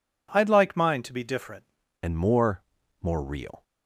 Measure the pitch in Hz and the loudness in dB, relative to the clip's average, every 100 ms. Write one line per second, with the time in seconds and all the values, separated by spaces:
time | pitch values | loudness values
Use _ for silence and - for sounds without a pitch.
0 | _ _ _ 202 214 208 190 175 165 143 | _ _ _ 0 4 4 4 2 0 0
1 | - 123 113 127 - 101 _ _ _ _ | -6 -10 -6 -6 -8 -20 _ _ _ _
2 | 87 82 92 120 113 90 _ _ _ _ | -6 0 2 4 2 -2 _ _ _ _
3 | 87 82 69 71 50 50 _ _ | -4 -4 -4 -8 -10 -16 _ _